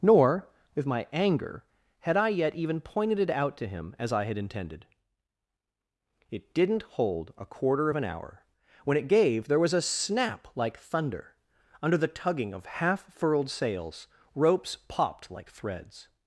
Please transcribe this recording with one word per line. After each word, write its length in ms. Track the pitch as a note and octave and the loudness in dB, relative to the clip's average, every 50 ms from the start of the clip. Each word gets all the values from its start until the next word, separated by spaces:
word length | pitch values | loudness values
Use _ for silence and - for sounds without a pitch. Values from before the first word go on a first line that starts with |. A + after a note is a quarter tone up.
Nor, 480 | - G3 A3+ F3 C3 B2 D#3 G3 - - _ _ _ _ _ | 8 10 10 10 10 8 4 0 -4 -12 _ _ _ _ _
with 100 | D3+ C#3 | -4 -4
my 220 | C3+ B2+ A#2+ - - | -2 -4 -4 -6 -4
anger, 540 | C3+ D#3+ G3 G3+ E3+ - - - - B2+ _ _ _ _ _ _ _ _ | -2 0 2 2 2 0 -2 -6 -12 -14 _ _ _ _ _ _ _ _
had 180 | - E3 E3 | -4 0 0
I 120 | G3 A3 A3 | 2 2 0
yet 260 | G#3 F3 D#3+ D#3 - | 0 0 0 -2 -2
even 260 | E3 D#3+ D#3 D#3+ D#3+ | -2 -4 -2 -4 -4
pointed 380 | - - - G#3 G#3+ A3 A3 G3 | -6 -4 -4 -2 0 0 0 0
it 100 | G3 - | 0 0
out 280 | - C#3 C#3+ C#3+ - | 0 -2 -2 -2 -4
to 100 | - B2 | -6 -8
him 280 | G2+ G2 E2+ D#2+ F2 A#2 - | -6 -6 -8 -8 -10 -8 -6
as 120 | A#2 A2+ | -4 -2
I 140 | A2+ G#2 G#2 | 0 0 0
had 120 | A2 G#2+ | -2 -4
intended. 500 | G#2 G2+ F#2+ - G#2 F#2 D#2+ D#2 E2 - _ _ _ _ _ _ _ _ _ _ _ _ _ _ _ _ _ _ _ _ _ _ _ _ _ _ _ _ _ | -4 -6 -6 -6 -8 -8 -8 -12 -16 -18 _ _ _ _ _ _ _ _ _ _ _ _ _ _ _ _ _ _ _ _ _ _ _ _ _ _ _ _ _
It 220 | A#2 G2+ _ _ _ | -12 -12 _ _ _
didn't 300 | D#3+ F3+ F#3 A3 A3 - | 0 2 2 2 -2 -4
hold 500 | - - - A#2+ G2+ F2 E2 D#2+ - - | -6 -2 -2 0 0 0 -4 -6 -10 -14
a 80 | - G2 | -16 -16
quarter 440 | - - - C3 C3 C3+ C#3 D3+ D#3 | -16 -8 -2 0 0 2 2 0 0
of 80 | D3 | 0
an 80 | D3+ B2 | -2 -4
hour. 400 | F#2 E2 E2 - - - - _ _ _ _ _ _ _ - _ | -4 -6 -8 -12 -14 -18 -20 _ _ _ _ _ _ _ -8 _
When 120 | C#3+ C#3+ | 0 0
it 120 | D3+ C3+ C3+ | 0 2 4
gave 400 | F#3+ A3 G#3+ C#3+ A2+ A2+ A2 - | 4 6 6 4 2 0 0 2
there 120 | C#3+ D#3 | 2 4
was 140 | E3+ E3 F3 | 4 4 2
a 80 | F3 | 0
snap 680 | D#3+ - - - - - G3+ B3 B3+ A3 G3+ - - - _ | 0 -2 -4 -4 -2 -2 0 0 0 -2 -4 -10 -16 -12 _
like 220 | C3 A#2 A#2 - - | -4 -4 -4 -4 -10
thunder. 580 | - - - D#3+ D#3 C#3 F#2+ D#2 - - _ _ _ _ _ _ _ _ _ - | -10 -4 -2 -2 -2 -2 -4 -6 -12 -16 _ _ _ _ _ _ _ _ _ -4
Under 160 | - D#3 F3 E3 | 0 0 2 2
the 100 | D#3+ D#3 | 2 -2
tugging 460 | - - - F3+ F3 C#3+ A2+ G2+ F#2+ | -4 -4 -4 -2 -2 -2 -4 -6 -6
of 120 | F#2+ - | -10 -12
half 460 | - - - E3 F3 G3 F#3+ - - | -12 -8 -2 -2 -2 -2 -2 -6 -20
furled 380 | - - E3+ D#3 D3+ C#3+ C#3 C#3 | -6 -2 0 2 2 0 0 -2
sails, 580 | - - C#3 A#2 G2+ F2+ E2 D#2+ - - - _ _ _ _ _ _ | -4 -4 -2 -2 -2 -4 -6 -10 -12 -14 -20 _ _ _ _ _ _
ropes 420 | C#3 D3+ D#3+ F#3 F3+ - - - - _ _ | 2 4 4 4 2 -2 -10 -14 -14 _ _
popped 420 | - - D#3 F#2+ D2+ - - - | -2 -2 -2 -2 -4 -12 -18 -16
like 200 | F#2 - - | -16 -16 -16
threads. 640 | - - - - G#2+ F#2+ E2 D#2 - - - - _ _ _ _ | -18 -18 -10 -8 -8 -8 -8 -10 -16 -20 -20 -20 _ _ _ _